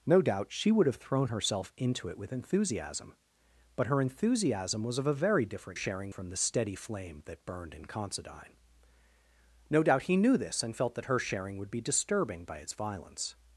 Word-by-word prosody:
No 180 +3 +8
doubt 100 - -1
she 215 - +3
would 215 -3 +6
have - - +3
thrown 135 0 0
herself 95 -4 -1
into 125 -1 -2
it - - -9
with 100 +5 -10
enthusiasm; 185 - -2 0.6
but - - +1
her 140 +3 +3
enthusiasm 130 - +1
was 120 +2 -3
of 140 - -1
a 150 - +4
very 185 - +3
different 100 -2 -10
sharing 100 0 -5
from 100 -2 -11
the 90 - -11
steady 105 0 +1
flame 90 -7 -10
that - - -14
burned 90 -4 -10
in 75 0 -16
Considine. 100 - -8 1.1
No 155 - +6
doubt 135 -5 +5
he 180 - +3
knew 240 +7 +7
this, 220 - -1
and 115 -1 -6
felt 120 -1 -1
that 120 - -7
her 125 -1 +3
sharing 100 -3 -4
would 100 0 -10
be 120 - -3
disturbing 145 - +1
by 80 - -10
its 75 - -8
violence. 105 -3 -6
115 Hz, 195 wpm, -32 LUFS, 95-145 Hz, 1.1 s, No